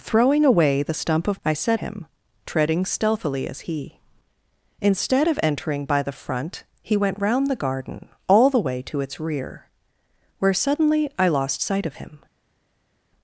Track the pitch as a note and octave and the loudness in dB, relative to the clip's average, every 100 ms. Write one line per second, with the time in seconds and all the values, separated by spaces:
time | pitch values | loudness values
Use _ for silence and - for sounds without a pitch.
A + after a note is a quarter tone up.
0 | - A3 B3 D4 D4+ F3+ D3+ C#3 D3 D#3 | 2 2 4 4 4 6 4 2 -2 -4
1 | - D#3+ F3 G3 D#3 D#3 - A3+ - - | 0 0 0 -2 -4 -2 -2 -2 -4 -10
2 | D#3 _ _ _ - D#3 D3+ D#3+ F#3 - | -14 _ _ _ -4 0 2 0 -2 -2
3 | G#3+ A3 D3+ C3+ C3 - - D#3 C#3+ _ | 0 0 -2 -4 -6 -8 -6 -6 -8 _
4 | _ _ _ _ _ _ _ _ G3+ F#3+ | _ _ _ _ _ _ _ _ 0 0
5 | - B3+ D#4 C#4+ D#3 D3 - C#3+ C#3 C#3+ | 0 2 2 2 0 -2 -4 -4 0 0
6 | C#3+ - - B2+ D#3 - - _ - G#3 | 0 -8 -6 -4 -4 -10 -20 _ -2 0
7 | G3 F#3+ G3+ B3 C#4 C4+ C#3 C3+ C3+ - | 0 0 -2 0 0 -2 -2 -4 -6 -12
8 | - _ - G3+ C4+ C4+ D3+ B2+ C3 C#3+ | -14 _ 4 6 6 4 0 -4 -4 -4
9 | C3+ - D#3+ D3 - - _ _ _ _ | -4 -6 -4 -4 -6 -12 _ _ _ _
10 | _ _ _ _ G3 F#3+ - D4 D4+ D4+ | _ _ _ _ 0 2 0 2 2 2
11 | D4+ - F#3 C#3+ C#3 - - G3 F#3+ - | -2 0 2 2 -2 -4 -2 -2 -4 -8
12 | - D3 _ _ _ _ _ _ _ _ | -16 -16 _ _ _ _ _ _ _ _
13 | _ _ | _ _